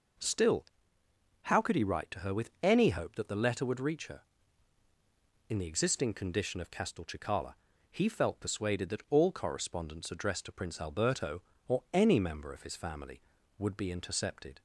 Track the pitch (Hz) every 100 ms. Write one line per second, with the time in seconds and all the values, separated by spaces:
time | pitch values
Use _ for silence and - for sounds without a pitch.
0 | _ _ - - 226 110 - _ _ _
1 | _ _ _ _ - 185 220 170 98 82
2 | - 95 95 98 113 _ 180 233 220 82
3 | 82 - 107 101 120 120 127 123 139 160
4 | - 71 _ _ _ _ _ _ _ _
5 | _ _ _ _ _ 107 85 82 180 -
6 | 123 - 95 95 92 90 85 - 87 -
7 | 85 - - 101 65 - _ _ _ -
8 | 208 - 123 - - - 107 101 90 107
9 | - 147 180 - 85 69 - 87 80 82
10 | - 85 104 90 - - 90 - 78 76
11 | 117 131 82 76 _ _ - 127 _ 180
12 | 220 143 87 76 73 69 - - 87 76
13 | 67 65 _ _ _ - 101 98 98 87
14 | - - 98 - 69 -